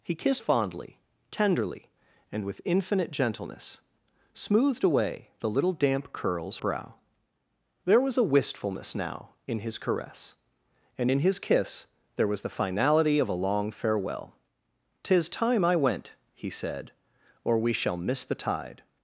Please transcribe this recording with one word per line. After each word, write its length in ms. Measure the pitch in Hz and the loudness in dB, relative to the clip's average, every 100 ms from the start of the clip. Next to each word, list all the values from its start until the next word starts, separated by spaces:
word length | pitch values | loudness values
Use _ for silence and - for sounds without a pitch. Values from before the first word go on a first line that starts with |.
He 120 | - | -4
kissed 280 | 165 269 262 | 0 0 0
fondly, 600 | - 127 98 87 58 - _ _ _ | 2 2 2 -4 -12 -16 _ _ _
tenderly, 580 | - 208 151 101 69 _ _ _ _ _ | 0 2 4 0 -4 _ _ _ _ _
and 140 | 107 | -4
with 160 | 98 98 | -4 -4
infinite 460 | 165 185 185 196 170 | 0 0 2 -2 0
gentleness 680 | - 120 104 87 - - - _ _ _ _ _ - | 0 -2 -2 -8 -10 -12 -14 _ _ _ _ _ -10
smoothed 460 | - 208 277 247 | 0 2 2 2
away 480 | 185 135 101 - - _ | 2 2 2 -4 -14 _
the 100 | 110 | -2
little 240 | 110 175 | 0 0
damp 380 | 180 139 135 - | 2 2 2 -4
curls 460 | - 98 87 85 - | -4 -2 -2 -4 -4
brow. 400 | 107 69 - - _ _ _ _ _ _ _ _ | -2 -2 -6 -20 _ _ _ _ _ _ _ _
There 160 | - 226 | 4 4
was 180 | 269 254 | 4 2
a 60 | |
wistfulness 720 | 190 139 - - 104 92 - 104 | 4 4 2 -4 -4 -4 -6 -4
now 380 | 85 - - _ - | -4 -6 -12 _ -6
in 140 | 113 | -4
his 180 | 110 - | -4 -6
caress, 560 | - 101 - - - - _ _ _ _ _ - | -2 -2 -4 -12 -14 -14 _ _ _ _ _ -4
and 140 | 123 | 0
in 100 | 139 | 2
his 180 | 170 190 | 2 0
kiss 480 | - 147 95 - - _ _ - | 2 2 2 -6 -10 _ _ -2
there 120 | 107 | 0
was 120 | 104 | 0
the 80 | 98 | -4
finality 680 | - 95 92 131 156 156 147 | -4 -2 2 4 4 4 2
of 100 | 110 | 2
a 120 | 90 | 0
long 320 | 95 104 104 | 0 0 -2
farewell. 640 | - 113 107 92 58 - _ _ _ _ _ _ _ | -2 -2 0 -2 -6 -10 _ _ _ _ _ _ _
"'Tis 260 | - 185 156 | 2 2 2
time 360 | - 233 240 | -2 0 2
I 120 | 175 175 | 2 4
went," 380 | 135 92 - - _ | 2 0 -6 -20 _
he 160 | _ 98 | _ -6
said, 420 | - 87 69 - _ _ _ _ _ | -4 -4 -6 -10 _ _ _ _ _
"or 140 | 127 113 | 0 2
we 140 | 117 | 2
shall 240 | 117 110 87 | 0 -2 -2
miss 280 | 92 131 | -2 -4
the 100 | - | -4
tide." 480 | - - 82 65 - _ _ | -4 -2 -4 -6 -16 _ _